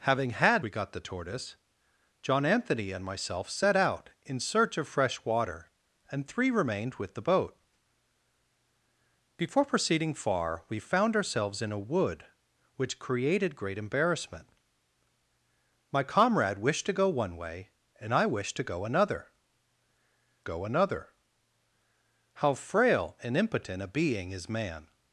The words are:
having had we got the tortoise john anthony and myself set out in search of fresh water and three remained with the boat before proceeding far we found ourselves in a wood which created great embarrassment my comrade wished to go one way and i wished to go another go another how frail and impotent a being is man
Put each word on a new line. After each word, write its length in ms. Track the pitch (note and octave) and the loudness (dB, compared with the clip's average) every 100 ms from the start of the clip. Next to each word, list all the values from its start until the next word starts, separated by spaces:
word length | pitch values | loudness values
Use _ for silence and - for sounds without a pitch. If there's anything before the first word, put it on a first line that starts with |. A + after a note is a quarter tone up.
having 300 | - C3 C3 | 2 2 0
had 340 | G#2 F3+ A#3 | 4 4 4
we 80 | B2 | 0
got 220 | A2 G2 | -4 -6
the 80 | F2 | -6
tortoise 560 | - F#2 F2 B2+ - - _ _ _ _ _ _ | -10 -10 -8 -10 -10 -18 _ _ _ _ _ _
john 240 | - C3+ | 0 2
anthony 480 | D3 A#3 - B2+ G2 | 4 2 2 -2 -2
and 120 | F#2 | -6
myself 460 | F#2+ F#2+ - F2+ - | -6 -6 -4 -4 -4
set 240 | - G3 | 2 4
out 360 | G3 F3 F#2 - _ | 4 2 0 -8 _
in 160 | - C3 | -8 -6
search 380 | - G#3+ A3+ - | 0 2 2 0
of 100 | D3+ | -2
fresh 380 | - C3 - | 2 2 0
water 460 | A#2 A2+ G#2+ E2 - _ _ _ _ | 0 0 0 -6 -16 _ _ _ _
and 160 | C#3 C#3 | -8 -6
three 220 | - C4 | 0 2
remained 440 | A3+ C#3 G2+ A#2+ | 2 2 0 -4
with 200 | - G2 | -6 -8
the 140 | - G#2 | -4 2
boat 300 | F3+ G#2 _ _ _ _ _ _ _ _ _ _ _ _ _ _ _ _ _ _ - | 2 2 _ _ _ _ _ _ _ _ _ _ _ _ _ _ _ _ _ _ -6
before 280 | E3+ C4+ | 0 2
proceeding 500 | C#4 A#3+ - D#3+ D#3+ | 2 0 2 0 0
far 480 | C#3 - F2+ E2 E2 _ | -2 0 0 0 -4 _
we 100 | G#2+ | -8
found 380 | - F#3 A3 D#3 | -2 0 2 0
ourselves 440 | G2 A#2 G#2 G2+ | -2 -2 -2 -4
in 120 | A2 | -4
a 120 | G#2 | -4
wood 420 | G2+ F3 C3+ D#2+ - _ _ _ _ - | -2 0 0 -2 -14 _ _ _ _ -6
which 240 | C3 - | -6 -4
created 560 | - B2 C3+ G3 F#3 D3 | -4 0 0 0 -2 -4
great 200 | G2 G2 | -8 -6
embarrassment 720 | G#2+ C3+ E3+ D#3+ - - - _ _ _ _ _ _ _ _ _ _ _ _ _ _ | -4 0 0 0 -6 -14 -18 _ _ _ _ _ _ _ _ _ _ _ _ _ _
my 140 | C#3 | -2
comrade 540 | C#3 F#3+ A#3+ G3 G2 G2 | 2 4 6 6 2 2
wished 280 | A#2 D#3+ - | 0 0 -2
to 60 | |
go 160 | F#3+ G3 | 2 2
one 280 | C#3 G2+ E2+ | 2 -2 -4
way 340 | E2 F2 F#2+ _ _ _ | -8 -10 -14 _ _ _
and 160 | G#2+ | 0
i 100 | C3 | 2
wished 300 | G#3+ A2 G2+ | 2 0 -4
to 140 | - B2+ | -6 -4
go 160 | F2 | -4
another 480 | G#2 D3 G3+ - - _ _ _ _ _ _ _ _ _ _ _ - | 0 2 2 0 -8 _ _ _ _ _ _ _ _ _ _ _ -8
go 160 | E2 | -6
another 500 | G2+ C#3+ G3 F#2+ - _ _ _ _ _ _ _ _ _ _ _ _ - | -2 0 0 -2 -8 _ _ _ _ _ _ _ _ _ _ _ _ 0
how 140 | D3 | 0
frail 600 | C3 - G3 B3 C#3 D#2+ - | 0 -2 2 4 4 0 -6
and 160 | A#2+ C3+ | -2 0
impotent 460 | A3 A#2+ - F#2+ | 0 -2 -4 -8
a 40 | G2 | -4
being 440 | C#3+ E3 G#2+ F2+ | 0 0 0 -4
is 180 | F#2+ F2 | -10 -6
man 380 | A2+ G#2 D#2+ D2+ _ _ | -4 -4 -8 -14 _ _